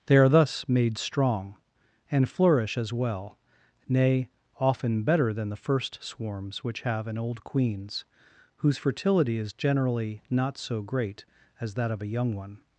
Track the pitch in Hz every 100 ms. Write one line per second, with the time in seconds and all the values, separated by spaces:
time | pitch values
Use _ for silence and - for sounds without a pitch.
0 | - 139 131 156 143 - - 123 120 110
1 | - - 131 107 98 101 _ _ _ _
2 | _ 143 131 - 185 143 110 - 110 117
3 | 123 98 101 - _ _ _ _ - 127
4 | 131 131 127 _ _ - 131 131 120 110
5 | 113 165 120 107 104 104 - 135 - -
6 | - - 110 98 98 - 123 110 123 110
7 | 110 110 117 117 - 139 123 101 101 -
8 | - _ _ _ _ _ 151 135 143 -
9 | 196 190 131 113 107 - 139 139 127 120
10 | 110 107 _ 127 131 135 - 113 101 131
11 | 107 104 - _ _ _ 113 104 113 107
12 | 104 120 123 101 98 104 _